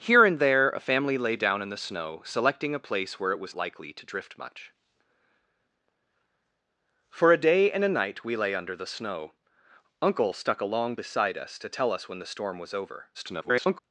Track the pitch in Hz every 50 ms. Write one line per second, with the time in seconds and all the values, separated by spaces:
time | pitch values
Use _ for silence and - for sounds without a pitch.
0 | - - 240 247 226 196 175 143 147 139 135 135 135 135 - - - - 131 135
1 | 143 139 135 127 123 113 113 104 107 101 98 101 101 101 101 101 - - 101 87
2 | 82 78 80 82 - - - 123 117 135 139 _ - 147 147 139 - - 110 98
3 | 95 - - - 98 92 98 87 92 90 - 90 87 87 - - 80 73 73 -
4 | - - - 95 - - - 71 65 64 _ - - - _ _ _ _ _ _
5 | _ _ _ _ _ _ _ _ _ _ _ _ _ _ _ _ _ _ _ _
6 | _ _ _ _ _ _ _ _ _ _ _ _ _ _ _ _ _ _ _ _
7 | _ _ - - 170 165 170 160 - 156 170 190 196 196 - 196 202 196 185 123
8 | 98 101 98 - - 113 117 110 107 101 98 92 87 90 92 87 92 - - -
9 | 117 104 95 82 78 80 _ _ _ _ _ _ _ _ - _ _ _ _ _
10 | 156 190 196 - 117 98 - - - - 107 - 107 101 110 117 117 120 120 110
11 | 101 - - 123 104 98 87 76 65 - - - - 104 - - 135 120 98 90
12 | - - 95 92 87 - - - 104 98 90 87 85 - - 98 98 - - -
13 | - _ _ - - - 92 82 - - 123 123 - - - - _ _